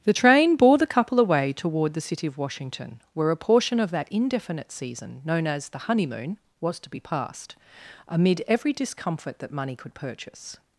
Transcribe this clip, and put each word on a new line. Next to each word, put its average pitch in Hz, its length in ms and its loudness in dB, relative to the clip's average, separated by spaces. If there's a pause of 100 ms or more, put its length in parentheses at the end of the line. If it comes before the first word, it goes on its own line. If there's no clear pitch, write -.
The 214 100 2
train 285 440 6
bore 269 240 8
the 311 80 2
couple 240 320 2
away 151 340 4
toward 156 420 -2
the 160 60 -4
city 156 280 -6
of 139 100 -8
Washington, 131 640 -10 (120)
where 160 180 2
a 165 40 0
portion 233 440 2
of 208 100 -2
that 165 200 -4
indefinite 214 600 -4
season 120 540 -12
known 165 220 0
as 143 240 -6
the - 180 -12
honeymoon 156 500 -2 (220)
was 170 220 -4
to - 80 -20
be - 100 -12
passed, - 560 -8 (540)
amid 175 400 2
every 233 240 0
discomfort - 680 -8
that - 140 -12
money 135 240 -6
could - 180 -18
purchase. - 600 -14 (220)